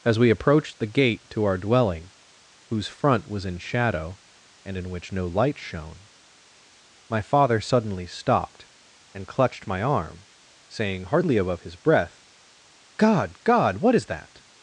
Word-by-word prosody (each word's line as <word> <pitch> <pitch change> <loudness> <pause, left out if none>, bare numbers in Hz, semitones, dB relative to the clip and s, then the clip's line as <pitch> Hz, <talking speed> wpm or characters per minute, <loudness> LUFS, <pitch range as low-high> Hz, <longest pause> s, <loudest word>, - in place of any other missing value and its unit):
As 115 -2 +3
we 120 0 +6
approached 145 +7 +3
the 115 - -3
gate 120 0 +1
to 110 - -3
our 95 -2 +1
dwelling, 100 -5 +1 0.6
whose 105 -3 -3
front 140 -6 +1
was 105 -2 -7
in 90 -2 -7
shadow, 95 -5 -3 0.4
and 95 -1 -9
in 90 0 -8
which 90 0 -10
no 90 -2 -4
light 125 +11 0
shone, 80 -2 -13 1.0
my 110 -1 0
father 135 -1 +3
suddenly 105 -6 -1
stopped - - -2 0.5
and 95 -1 -13
clutched - - 0
my - - -4
arm, - - -2 0.4
saying, 95 -4 -5
hardly 150 - +2
above 90 -3 -1
his 90 -2 -15
breath: - - +1 0.7
'God! 215 0 +3
God! 235 -1 +4
what 240 +1 +4
is - - +2
that?' - - -11
105 Hz, 150 wpm, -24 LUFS, 95-125 Hz, 1.0 s, we